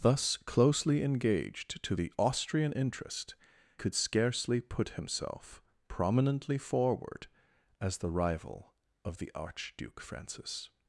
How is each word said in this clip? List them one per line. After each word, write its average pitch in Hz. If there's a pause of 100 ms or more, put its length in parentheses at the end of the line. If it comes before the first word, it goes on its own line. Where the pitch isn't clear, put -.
Thus -
closely 147
engaged 110
to -
the 87
Austrian 143
interest, - (420)
could -
scarcely 120
put -
himself - (280)
prominently 135
forward - (540)
as 95
the 90
rival 85 (300)
of 87
the -
Archduke -
Francis. - (200)